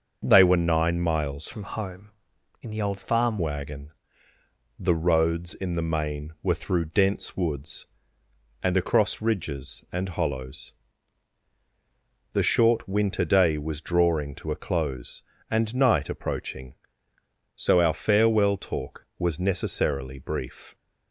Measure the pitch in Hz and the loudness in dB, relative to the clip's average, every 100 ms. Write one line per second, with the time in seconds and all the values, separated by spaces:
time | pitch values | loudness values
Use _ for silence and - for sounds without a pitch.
0 | _ _ 127 104 92 87 85 82 82 85 | _ _ 4 6 8 6 4 4 2 2
1 | 85 80 73 69 - 110 101 - 98 92 | 0 0 -2 -4 -10 -10 -8 -6 -6 -10
2 | 104 _ _ _ _ _ 117 107 104 98 | -18 _ _ _ _ _ -8 -2 -2 -2
3 | - 117 120 107 80 73 71 71 76 _ | 0 2 2 0 0 -2 -4 -8 -10 _
4 | _ _ _ _ _ _ _ - 92 82 | _ _ _ _ _ _ _ -4 0 2
5 | 85 82 82 85 87 - 92 85 82 80 | 4 4 4 0 -6 -6 -2 -2 0 0
6 | 76 73 76 - 92 85 - 90 80 - | 0 -4 -8 -4 -2 -2 0 0 2 2
7 | 98 98 - - 87 71 71 - - _ | 2 0 -8 -2 -2 -2 -8 -12 -12 _
8 | _ _ _ _ _ _ 92 90 - 117 | _ _ _ _ _ _ 0 0 2 2
9 | 104 - 110 104 - 69 71 - _ 90 | 2 -2 -2 -2 -4 -8 -6 -8 _ -6
10 | 95 90 78 65 65 - - _ _ _ | -4 -2 -2 -2 -8 -10 -12 _ _ _
11 | _ _ _ _ _ _ _ _ _ _ | _ _ _ _ _ _ _ _ _ _
12 | _ _ _ 101 92 - 117 120 - 101 | _ _ _ -2 0 4 2 2 -2 0
13 | 101 - 82 95 87 76 76 78 - 87 | 0 -2 2 4 4 0 -4 -6 0 2
14 | 87 80 71 67 78 76 - 87 76 64 | 4 2 -4 -6 -6 -6 -2 0 0 -4
15 | - - _ _ _ 113 110 127 131 80 | -10 -12 _ _ _ -2 -2 2 2 2
16 | - 73 - 67 - 67 65 - _ _ | -2 -6 -4 -4 -6 -10 -12 -16 _ _
17 | _ _ _ _ _ - - 92 85 80 | _ _ _ _ _ -6 2 4 4 0
18 | - 104 113 110 101 98 - 76 67 - | 0 2 4 4 2 0 -4 -6 -6 -14
19 | _ _ 87 76 95 92 104 - 82 69 | _ _ -2 0 0 0 -2 0 0 0
20 | 65 67 69 76 62 - - - _ _ | -6 -10 -4 -4 -4 -12 -20 -20 _ _
21 | _ | _